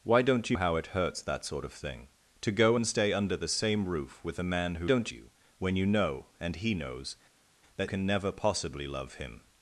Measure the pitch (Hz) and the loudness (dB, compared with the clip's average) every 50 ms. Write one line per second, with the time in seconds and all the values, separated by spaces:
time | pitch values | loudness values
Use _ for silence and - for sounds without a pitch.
0 | _ 104 117 123 127 135 131 120 107 - 123 98 92 87 82 82 - - - 95 | _ 6 6 6 6 6 4 4 2 0 2 2 4 2 2 2 -2 0 0 0
1 | 87 76 - - - - 71 67 - - - 69 65 67 - - - 73 - 58 | 0 2 0 -4 -4 -4 -4 -4 -6 -6 -6 -6 -6 -8 -12 -10 -10 -10 -10 -10
2 | 62 - _ _ _ _ _ _ - 120 101 107 110 113 117 120 117 113 - 120 | -16 -20 _ _ _ _ _ _ -4 -2 4 6 6 6 6 4 2 0 2 2
3 | 104 104 95 98 101 92 92 78 85 82 - - 110 107 107 107 98 90 87 78 | 2 2 2 2 2 0 0 -2 -2 -4 -2 0 0 0 0 0 0 0 -2 -2
4 | 71 67 - - - 85 80 - 90 90 90 87 87 87 87 80 87 - 131 123 | -4 -6 -10 -8 -8 -8 -4 -4 -2 -2 0 0 -2 -2 -4 -2 2 2 2 2
5 | 110 - - 57 55 - _ _ _ _ _ _ 90 92 92 92 95 101 104 107 | 2 -4 -10 -14 -18 -20 _ _ _ _ _ _ 0 0 2 2 2 4 4 4
6 | 95 78 67 64 - - _ _ 82 87 82 80 107 113 107 85 71 65 64 64 | 2 0 -2 -6 -10 -16 _ _ -6 -6 -6 -2 -2 -2 -2 -2 -4 -6 -8 -8
7 | 67 - - _ _ _ _ _ _ _ _ _ _ _ _ - 98 - 104 95 | -10 -12 -14 _ _ _ _ _ _ _ _ _ _ _ _ -6 -4 -2 -2 -2
8 | 95 98 101 98 95 98 - - - 107 92 - - 80 71 71 71 69 69 67 | 0 0 0 2 0 -2 -4 0 0 0 0 0 -4 -6 -6 -6 -8 -6 -6 -8
9 | 67 62 - - 71 60 57 - _ _ _ _ | -8 -10 -10 -12 -12 -12 -12 -18 _ _ _ _